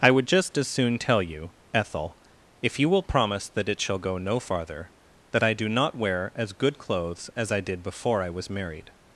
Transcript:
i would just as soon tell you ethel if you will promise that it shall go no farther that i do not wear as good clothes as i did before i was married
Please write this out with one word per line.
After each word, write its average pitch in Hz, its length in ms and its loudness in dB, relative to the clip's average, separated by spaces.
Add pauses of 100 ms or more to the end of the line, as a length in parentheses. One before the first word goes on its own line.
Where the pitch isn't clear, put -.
i 127 60 10
would 131 160 6
just 180 320 2
as 139 100 0
soon 120 300 2
tell 113 240 2
you 80 300 -8 (220)
ethel 90 440 -2 (440)
if 123 180 -2
you 143 100 4
will 185 140 4
promise 104 460 0
that 104 200 -2
it 101 100 -2
shall 95 200 -2
go 92 180 -2
no 98 220 -2
farther 82 500 -6 (400)
that 120 140 2
i 113 100 4
do 107 160 -2
not 123 260 2
wear 98 400 0
as 107 180 -4
good 143 260 0
clothes 85 560 -4
as 113 160 -2
i 101 100 0
did 90 220 -6
before 98 400 -2
i 87 80 -4
was 90 180 -8
married 87 420 -8 (240)